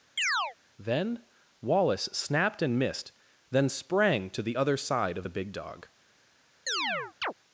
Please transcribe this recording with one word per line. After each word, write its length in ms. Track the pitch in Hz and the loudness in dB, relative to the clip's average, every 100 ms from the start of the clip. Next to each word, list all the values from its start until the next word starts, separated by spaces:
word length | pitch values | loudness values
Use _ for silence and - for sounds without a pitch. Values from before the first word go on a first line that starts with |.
| _ - - 415 349 - _ - | _ -4 0 0 -2 -8 _ -10
Then. 460 | 101 131 208 233 - _ _ _ | -2 0 0 -4 -10 _ _ _
Wallace 480 | 110 180 165 95 - | 0 4 4 2 -2
snapped 480 | - - 147 196 - | -6 0 2 2 0
and 180 | 151 120 | 0 2
missed, 340 | 123 - - _ _ _ _ | 2 -2 -12 _ _ _ _
then 200 | 131 139 | 2 2
sprang 600 | - - 185 208 123 95 | 0 0 4 4 4 0
to 120 | - | -4
the 160 | 110 117 | -2 0
other 200 | 135 139 | 2 0
side 400 | - 131 98 90 | 0 0 0 -2
of 120 | |
the 80 | 90 | -4
big 200 | 92 95 | -4 -6
dog. 380 | 90 78 - - _ _ _ _ _ _ _ - 1077 1077 605 415 - 494 - _ | -8 -10 -14 -18 _ _ _ _ _ _ _ -6 -4 -2 -2 -4 -4 -6 -6 _